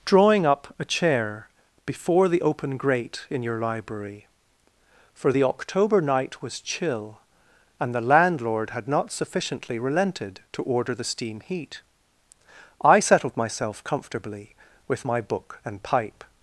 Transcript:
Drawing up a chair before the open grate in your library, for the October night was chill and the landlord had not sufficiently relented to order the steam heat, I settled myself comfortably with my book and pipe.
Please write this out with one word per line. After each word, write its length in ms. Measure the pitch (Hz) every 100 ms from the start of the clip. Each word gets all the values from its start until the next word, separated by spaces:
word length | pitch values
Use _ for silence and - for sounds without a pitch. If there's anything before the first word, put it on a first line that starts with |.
Drawing 400 | - 196 208 214
up 280 | 156 139 - -
a 60 |
chair 600 | - - 170 131 107 107 - _ _ _
before 420 | - 135 - 175 185
the 140 | 175
open 360 | 151 156 143 131
grate 440 | 139 123 117 - -
in 140 | 143
your 160 | 117 113
library, 680 | 113 113 104 107 101 104 _ _ _ _ _ _ _ _ _
for 160 | - 143
the 140 | 135
October 580 | 131 - - 185 208 208
night 400 | 147 131 135 -
was 200 | 127 -
chill 580 | - - 170 113 107 107 _ _ _ _ _ _
and 140 | 131
the 80 | 120
landlord 720 | 117 147 180 160 113 110 110
had 160 | 120 107
not 240 | 151 233
sufficiently 680 | - 156 185 - 123 - 117
relented 600 | 127 160 196 - 101 95 _
to 100 | -
order 320 | 139 123 120
the 80 | 120
steam 380 | 117 - 117 110
heat, 360 | - 185 139 - _ _ _ _ _ _ _ - - _
I 160 | 143 196
settled 360 | - 185 131
myself 480 | 120 113 - 113 104
comfortably 680 | - - - 117 107 104 104 _ - _ -
with 200 | 127
my 160 | 127 120
book 400 | 104 101 _ -
and 180 | 117 101
pipe. 420 | - 131 107 _ - _